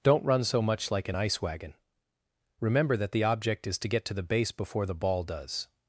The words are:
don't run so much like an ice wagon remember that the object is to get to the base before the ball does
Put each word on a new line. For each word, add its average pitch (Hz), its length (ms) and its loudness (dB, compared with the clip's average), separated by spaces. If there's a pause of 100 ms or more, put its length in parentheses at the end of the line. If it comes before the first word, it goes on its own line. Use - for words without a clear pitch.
don't 143 200 6
run 131 200 2
so 117 180 2
much 110 300 0
like 98 180 -2
an 92 80 -2
ice 104 260 -2
wagon 80 320 -6 (840)
remember 127 380 2
that 101 140 -2
the 110 120 2
object 110 420 0
is 95 120 -4
to - 100 -6
get 113 180 0
to - 80 -6
the 98 80 -2
base 107 300 0
before 101 340 -4
the 92 80 -4
ball 90 300 -2
does 78 460 -8 (180)